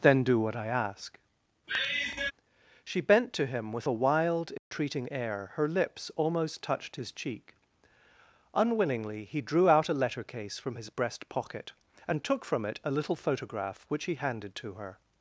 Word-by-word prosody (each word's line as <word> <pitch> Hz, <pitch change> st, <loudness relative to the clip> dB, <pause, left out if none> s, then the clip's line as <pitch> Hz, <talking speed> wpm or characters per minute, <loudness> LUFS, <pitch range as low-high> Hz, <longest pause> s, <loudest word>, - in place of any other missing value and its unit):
"Then 135 Hz, -3 st, +9 dB
do 125 Hz, -2 st, +5 dB
what 110 Hz, +1 st, 0 dB
I 110 Hz, -, -4 dB
ask." 110 Hz, -4 st, -3 dB, 1.6 s
She 185 Hz, -, -2 dB
bent 225 Hz, +7 st, +6 dB
to 145 Hz, -, +2 dB
him 120 Hz, -4 st, -4 dB
with 115 Hz, -1 st, -4 dB
a -, -, +3 dB
wild, 160 Hz, +7 st, +3 dB
entreating 145 Hz, -4 st, -4 dB
air; 110 Hz, -7 st, -4 dB
her 150 Hz, -1 st, +2 dB
lips 180 Hz, +4 st, -1 dB
almost 160 Hz, 0 st, 0 dB
touched -, -, -3 dB
his -, -, -7 dB
cheek. -, -, -8 dB, 1.0 s
Unwillingly 130 Hz, -, +1 dB
he 150 Hz, +7 st, -3 dB
drew 175 Hz, +6 st, +5 dB
out 155 Hz, +1 st, +8 dB
a 150 Hz, -4 st, +1 dB
letter 125 Hz, -2 st, 0 dB
case 105 Hz, -5 st, -8 dB
from 130 Hz, -4 st, -6 dB
his 110 Hz, -2 st, -10 dB
breast 120 Hz, 0 st, -3 dB
pocket, -, -, -6 dB, 0.3 s
and 165 Hz, -3 st, -1 dB
took 275 Hz, -2 st, 0 dB
from 110 Hz, -, 0 dB
it 105 Hz, +1 st, -4 dB
a 150 Hz, -, 0 dB
little 150 Hz, +5 st, 0 dB
photograph 115 Hz, -10 st, -3 dB
which 150 Hz, +3 st, -2 dB
he 175 Hz, -3 st, -1 dB
handed 115 Hz, -8 st, -4 dB
to 105 Hz, -4 st, -8 dB
her. 100 Hz, -3 st, -11 dB
135 Hz, 170 wpm, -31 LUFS, 110-160 Hz, 1.6 s, Then